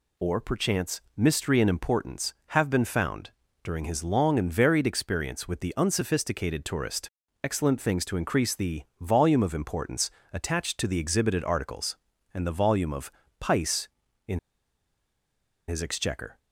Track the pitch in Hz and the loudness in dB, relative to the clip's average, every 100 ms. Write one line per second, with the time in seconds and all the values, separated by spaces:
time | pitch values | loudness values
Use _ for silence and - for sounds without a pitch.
0 | _ _ 87 95 - 123 - 95 90 - | _ _ 0 0 -2 -2 0 0 0 -6
1 | _ - 131 - - 131 104 87 - 120 | _ 2 4 4 2 4 6 4 2 0
2 | - 64 - _ _ 156 147 131 117 120 | -2 -8 -8 _ _ 0 4 2 4 2
3 | 80 52 - _ _ _ - 80 76 76 | 0 -4 -12 _ _ _ -6 -4 -2 -4
4 | 82 107 151 143 90 80 131 160 127 - | 0 2 4 2 2 4 4 4 0 -2
5 | - 87 69 62 - 87 90 - 185 - | -4 -4 -4 -8 -8 -6 -4 0 0 0
6 | - 156 - 98 90 80 - 80 62 - | 0 -2 -2 -4 -4 -4 -4 -6 -4 -6
7 | - _ _ _ 135 - 147 127 - 90 | -10 _ _ _ -6 0 2 2 0 0
8 | - 92 82 139 120 - 92 78 - _ | 0 -2 0 0 0 -2 -4 -4 -10 _
9 | 85 113 160 143 95 78 73 85 - 60 | 2 4 6 4 2 -2 -4 -6 -6 -4
10 | - _ _ - - 165 - - 107 90 | -6 _ _ -8 -4 -4 -4 -4 0 0
11 | 78 98 110 92 - 85 67 - - - | 0 2 2 0 0 -2 -2 -8 -8 -10
12 | _ _ _ 92 87 82 104 104 82 71 | _ _ _ -4 -4 2 4 4 0 -4
13 | - _ _ _ - 147 - - - _ | -8 _ _ _ 0 0 2 -4 -6 _
14 | _ _ - 92 _ _ _ _ _ _ | _ _ -6 -6 _ _ _ _ _ _
15 | _ _ _ _ _ _ - 80 82 - | _ _ _ _ _ _ -8 -6 -4 -2
16 | - 65 55 - _ | -4 -4 -10 -16 _